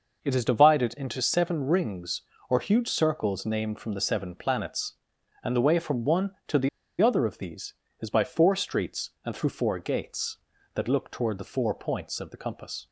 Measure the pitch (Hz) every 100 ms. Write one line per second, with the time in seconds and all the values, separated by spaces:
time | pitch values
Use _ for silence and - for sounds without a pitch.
0 | _ _ 147 127 120 117 151 151 120 -
1 | 131 131 - - 170 165 135 185 135 92
2 | 85 - _ _ _ 127 - 220 233 -
3 | 156 151 104 95 110 110 110 107 113 101
4 | - 107 90 90 - 127 90 - - _
5 | _ _ _ _ - 123 131 165 - 127
6 | 117 175 196 _ - 143 135 _ _ -
7 | 226 202 113 - 90 - - _ _ _
8 | 110 113 104 - 175 190 - 113 90 -
9 | - _ 117 - 143 - 117 92 - 127
10 | - - - - _ _ _ - 120 135
11 | - - 117 101 98 - 117 - - 117
12 | 82 - 92 - - - - - -